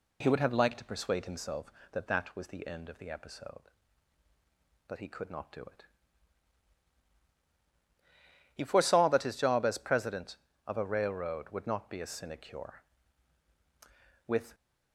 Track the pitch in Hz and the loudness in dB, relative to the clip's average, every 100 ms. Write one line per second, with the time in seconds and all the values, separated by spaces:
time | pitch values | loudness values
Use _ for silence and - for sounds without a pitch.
0 | _ _ 135 135 139 120 120 - - 98 | _ _ 2 4 4 4 2 2 -10 -8
1 | - 90 90 87 - 76 - - - 92 | -2 -2 -2 -8 -6 -8 -8 -20 -8 -8
2 | - 92 - - 90 92 - 82 82 82 | 0 -2 -2 -12 -10 -10 -10 -10 -12 -14
3 | 90 78 - - - - _ _ _ _ | -12 -12 -12 -14 -14 -16 _ _ _ _
4 | _ _ _ _ _ _ _ _ - 92 | _ _ _ _ _ _ _ _ -14 -12
5 | 98 - 92 82 - 73 - - - _ | -10 -10 -10 -10 -12 -14 -16 -18 -20 _
6 | _ _ _ _ _ _ _ _ _ _ | _ _ _ _ _ _ _ _ _ _
7 | _ _ _ _ _ _ _ _ _ _ | _ _ _ _ _ _ _ _ _ _
8 | _ _ - - _ - 139 196 - 175 | _ _ -20 -20 _ -8 4 6 8 6
9 | 165 139 131 - 135 123 113 - - 127 | 8 6 2 0 4 4 2 0 2 2
10 | 110 98 85 - _ _ - 107 98 107 | 2 -6 -8 -18 _ _ -6 -4 0 0
11 | 101 95 85 80 - 101 117 104 - 92 | 0 -2 -4 -4 -6 -8 -4 -4 -4 -10
12 | 82 - 87 78 - 73 - - _ _ | -8 -10 -10 -12 -12 -12 -12 -16 _ _
13 | _ _ _ _ _ _ _ _ - _ | _ _ _ _ _ _ _ _ -20 _
14 | - _ - 113 - - _ _ _ | -20 _ 0 0 0 -20 _ _ _